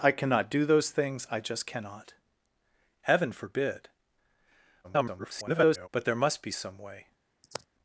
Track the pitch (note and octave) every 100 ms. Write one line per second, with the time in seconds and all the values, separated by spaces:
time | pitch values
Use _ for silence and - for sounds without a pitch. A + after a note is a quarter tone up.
0 | C#3+ C#3 C#3 A#2+ G#2 C#3+ D3 D3+ D3 -
1 | C#3 C3 - A2+ A2 A#2 - B2 G#2 G#2
2 | - _ _ _ _ _ _ _ _ _
3 | - E3+ D3 - G2+ - C3+ - - _
4 | _ _ _ _ _ _ _ _ F#2 G2
5 | A#2 F#2 G2+ - G#2+ D#3+ D#3+ D3+ - B2
6 | B2+ A#2 C#3+ - A2 - G2 G2 G2+ G2
7 | _ _ _ _ _ - _ _